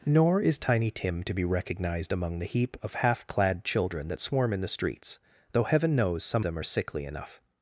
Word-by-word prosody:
Nor 160 +6 +6
is 160 -8 +3
Tiny 115 -4 +2
Tim 95 -6 -3
to - - -4
be 90 - -1
recognized 90 -1 -2
among 85 -2 -2
the 85 - -4
heap 125 +1 -1
of - - -8
half 120 -2 +2
clad 95 -2 +1
children 85 -8 -1
that 90 - -5
swarm 130 -4 +1
in 100 -2 -2
the 95 - -3
streets, - - -4 0.3
though 120 - +3
heaven 155 +5 +3
knows 90 -10 +1
some 115 -2 +1
them 85 -4 -3
are - - -4
sickly 70 - -2
enough. 70 -1 -11
95 Hz, 215 wpm, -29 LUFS, 85-125 Hz, 0.3 s, Nor